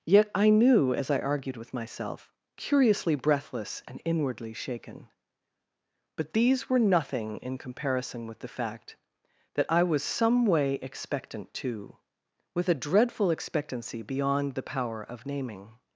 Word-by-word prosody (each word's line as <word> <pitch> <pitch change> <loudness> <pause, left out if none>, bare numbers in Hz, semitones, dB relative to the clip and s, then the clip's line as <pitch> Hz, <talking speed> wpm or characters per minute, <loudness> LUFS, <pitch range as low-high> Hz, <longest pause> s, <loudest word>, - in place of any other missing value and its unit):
Yet 210 +4 +7
I 205 +2 +5
knew, 215 - +6
as 140 +2 -2
I 140 - +3
argued 135 -2 -2
with 115 +3 -12
myself, 115 -2 -7 0.2
curiously 220 - +3
breathless 145 -6 -1
and - - -12
inwardly 135 -9 -2
shaken. 120 +1 -8 1.1
But 160 -1 -5
these 250 +4 +3
were 255 -1 +4
nothing 155 - +1
in 130 0 -6
comparison 130 -3 -4
with 115 - -12
the - - -8
fact - - -7 0.6
that - - +1
I 170 +2 +5
was 155 -5 +2
some 235 +5 +3
way 145 -7 +3
expectant, 130 - -7
too, 110 -6 -6 0.6
with 175 +1 -1
a 175 - +6
dreadful 200 - +2
expectancy 125 -8 -4
beyond 140 +3 -1
the 130 - -6
power 120 -5 -3
of 120 +4 -12
naming. 120 -6 -7
140 Hz, 145 wpm, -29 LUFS, 125-180 Hz, 1.1 s, Yet